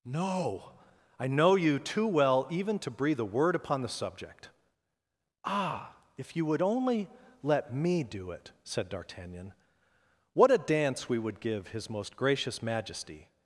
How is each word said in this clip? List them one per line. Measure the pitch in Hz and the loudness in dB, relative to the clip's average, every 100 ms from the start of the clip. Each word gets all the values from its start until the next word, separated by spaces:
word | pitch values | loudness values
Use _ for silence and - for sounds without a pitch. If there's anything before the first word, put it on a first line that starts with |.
No! | 120 147 190 185 139 98 - - - _ _ - | -6 -4 -2 0 -2 -4 -10 -20 -20 _ _ -6
I | 131 | 0
know | 139 165 | 6 6
you | 196 165 139 | 6 4 2
too | - 214 220 | 0 0 2
well | 160 135 131 131 | 4 6 4 2
even | 170 202 208 | -2 -2 -4
to | - | -4
breathe | 117 143 135 | -2 0 0
a | |
word | 107 110 165 | 0 2 2
upon | 170 - 139 | 0 0 -2
the | 120 | -2
subject." | - 98 90 - - - _ _ _ _ _ _ _ _ _ | -4 -6 -8 -16 -16 -20 _ _ _ _ _ _ _ _ _
"Ah! | - 202 180 110 - - _ - | -4 -2 -2 -4 -10 -20 _ -14
if | 131 | -8
you | 165 | -4
would | 156 151 | 0 2
only | 185 247 254 233 190 - - - | 2 2 0 0 -4 -12 -20 -6
let | 139 143 - | 0 0 0
me | 127 170 175 | -2 0 0
do | 117 104 92 | -2 -8 -8
it," | 85 - _ | -12 -16 _
said | - - 92 | -6 -4 -4
D'Artagnan, | 95 - - 90 90 95 - _ _ _ _ _ _ _ | -8 -10 -14 -12 -12 -14 -18 _ _ _ _ _ _ _
"what | 160 254 | 6 6
a | 233 | 6
dance | 143 151 143 123 - | 4 2 2 0 -2
we | 120 | -2
would | 110 98 | -2 -4
give | 113 107 92 | -4 -4 -6
his | 113 - | -10 -6
most | 107 101 | -8 -8
gracious | - 131 139 127 - | -2 0 0 -2 -6
majesty!" | 113 113 101 - - 78 80 _ | -4 -4 -6 -12 -12 -16 -20 _